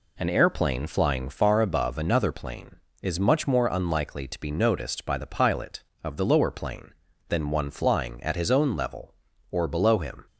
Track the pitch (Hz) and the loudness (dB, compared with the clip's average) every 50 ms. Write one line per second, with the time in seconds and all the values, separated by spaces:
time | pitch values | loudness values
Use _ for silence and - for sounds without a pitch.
0 | _ _ _ - 90 87 87 110 156 180 - - 87 71 65 62 71 - - - | _ _ _ -4 -2 0 4 4 4 4 4 0 0 0 0 -2 -4 -2 0 2
1 | 85 73 69 65 64 67 - - 104 104 107 110 113 95 78 69 62 62 64 73 | 2 2 2 0 -4 -6 0 2 2 4 4 4 2 2 2 0 0 0 -2 -2
2 | 78 85 113 127 110 85 - - - 62 60 101 98 104 - - _ _ _ _ | 0 2 2 2 2 0 -2 -4 -8 -8 -10 -10 -12 -18 -20 -20 _ _ _ _
3 | - 98 85 87 98 110 127 - - 143 131 123 120 - 82 92 90 85 80 78 | -6 -4 -2 2 2 2 2 2 2 2 2 2 2 2 0 0 0 2 0 0
4 | 76 - - 73 69 65 - - - 73 76 82 110 120 95 64 60 - - - | 0 -2 -6 -8 -8 -8 -8 -8 -6 -4 0 2 2 2 2 0 -2 -8 -8 -8
5 | - - 69 67 67 - - - 127 117 87 64 55 - - - _ _ _ _ | -4 -4 -4 -4 -4 -8 -2 0 2 2 2 0 -4 -10 -12 -18 _ _ _ _
6 | - 80 73 73 95 107 143 160 113 76 - - - 67 58 50 50 - - _ | -8 -6 -2 -2 2 2 4 4 4 2 0 -4 -6 -6 -6 -8 -14 -18 -20 _
7 | _ _ _ _ _ _ 87 82 76 73 76 76 71 71 - - - 127 117 82 | _ _ _ _ _ _ -2 0 0 0 0 0 -2 -2 -4 0 2 2 2 2
8 | 64 60 58 58 - - 82 87 85 87 127 139 156 143 101 71 65 - 62 57 | 0 -4 -8 -6 -4 -4 -2 0 0 2 2 2 2 0 0 -2 -4 -4 -6 -10
9 | - - _ _ _ _ _ _ _ _ - 90 82 76 71 85 95 110 113 95 | -14 -16 _ _ _ _ _ _ _ _ -2 -2 0 0 0 2 4 4 4 2
10 | 80 64 - - - _ _ | 0 -6 -8 -12 -18 _ _